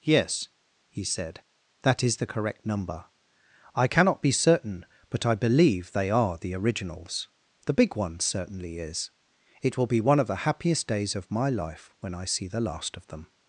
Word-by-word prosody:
"Yes," 155 -2 +3 0.4
he - - -8
said, - - -4 0.4
"that 130 -1 +3
is 120 -3 +3
the - - -4
correct 110 -2 -4
number. 105 -4 -5 0.7
I 125 +1 +4
cannot 180 +6 +5
be 140 - +4
certain, 110 - +3 0.2
but - - -3
I 115 -1 +4
believe 115 - +4
they 95 -1 -1
are 110 -7 +2
the 90 +1 -7
originals. 100 -4 -3 0.4
The - - +1
big 245 - +4
one 90 -5 -4
certainly 90 -4 -3
is. 80 0 -5 0.5
It 130 - 0
will 125 -2 +1
be 115 -2 +2
one 145 +4 +6
of 140 - +2
the - - -4
happiest 160 0 +1
days 100 -2 -1
of 95 -2 -8
my 120 +6 0
life 80 - -6
when 95 -2 -8
I 90 +1 -9
see 95 0 -1
the 115 +5 -4
last 110 - -4
of - - -18
them." 80 +1 -15
105 Hz, 185 wpm, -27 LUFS, 95-130 Hz, 0.7 s, one